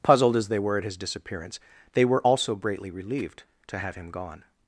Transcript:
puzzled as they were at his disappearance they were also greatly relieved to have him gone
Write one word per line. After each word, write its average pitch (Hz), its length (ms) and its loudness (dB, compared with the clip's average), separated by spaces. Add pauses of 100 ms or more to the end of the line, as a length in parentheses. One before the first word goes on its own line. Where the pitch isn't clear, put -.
puzzled 127 320 6
as 113 120 0
they 107 120 0
were 104 180 0
at 98 60 -2
his 98 140 -8
disappearance 90 640 -10 (340)
they 127 120 6
were 127 180 2
also 123 340 2
greatly 98 360 -6
relieved 95 520 -8 (240)
to 98 120 -8
have 95 180 -8
him 85 140 -12
gone 87 340 -12 (220)